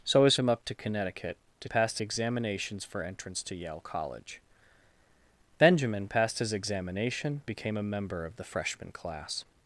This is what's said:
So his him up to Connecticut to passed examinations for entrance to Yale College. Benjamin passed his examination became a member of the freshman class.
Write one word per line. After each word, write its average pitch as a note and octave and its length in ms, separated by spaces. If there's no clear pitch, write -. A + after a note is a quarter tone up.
So C#3 200
his C#3 120
him B2 140
up A#2 160
to - 80
Connecticut G2+ 640
to - 80
passed A2+ 320
examinations A2 840
for F#2+ 180
entrance F#2 400
to - 120
Yale E2 280
College. C2+ 580
Benjamin B2 500
passed A2+ 300
his A2 140
examination G#2 920
became G#2+ 320
a G#2 40
member G2 440
of F2+ 100
the F2+ 80
freshman - 480
class. - 520